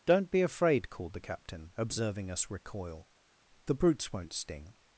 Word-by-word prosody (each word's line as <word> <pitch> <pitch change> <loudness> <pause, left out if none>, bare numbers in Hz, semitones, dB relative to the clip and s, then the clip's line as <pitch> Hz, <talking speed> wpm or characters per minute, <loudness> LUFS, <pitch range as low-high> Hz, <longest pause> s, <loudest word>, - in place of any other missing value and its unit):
"Don't 180 +1 +6
be 185 - +6
afraid," 170 -6 +4
called - - -10
the - - -9
captain, 80 +1 -10
observing 110 -4 -2
us 90 - +1
recoil. 90 -5 -10 0.6
"The 145 - +3
brutes 165 +3 +3
won't 90 -6 -8
sting." 75 0 -7
110 Hz, 155 wpm, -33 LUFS, -, 0.6 s, Don't